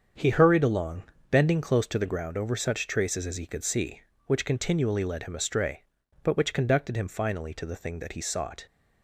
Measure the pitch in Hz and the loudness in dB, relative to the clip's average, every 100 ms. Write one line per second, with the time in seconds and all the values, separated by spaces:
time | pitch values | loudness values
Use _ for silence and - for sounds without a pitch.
0 | _ - 139 123 165 170 135 101 82 87 | _ -2 0 6 6 8 4 0 -2 -8
1 | - _ _ 135 151 165 - 123 - 107 | -14 _ _ 4 4 2 2 0 2 -2
2 | 95 90 82 95 110 120 - 113 - - | -2 -2 -4 -4 -2 -2 -2 -2 -2 0
3 | 95 92 90 87 80 82 - 120 76 - | 0 -2 -4 -8 -8 -6 -2 -2 -2 -8
4 | _ _ - 135 - 127 - 170 120 104 | _ _ -2 -2 0 -2 0 0 2 0
5 | 92 82 - 82 - 113 85 71 _ _ | 0 -4 -8 -6 -4 -2 -2 -4 _ _
6 | _ _ - 151 151 - 123 139 - 113 | _ _ 0 2 0 0 2 2 2 -4
7 | 95 - 110 95 80 80 82 82 85 85 | -4 -2 -2 -2 -6 -8 -8 -6 -8 -8
8 | 80 85 - - 76 - - _ _ _ | -8 -8 -4 -4 -6 -8 -18 _ _ _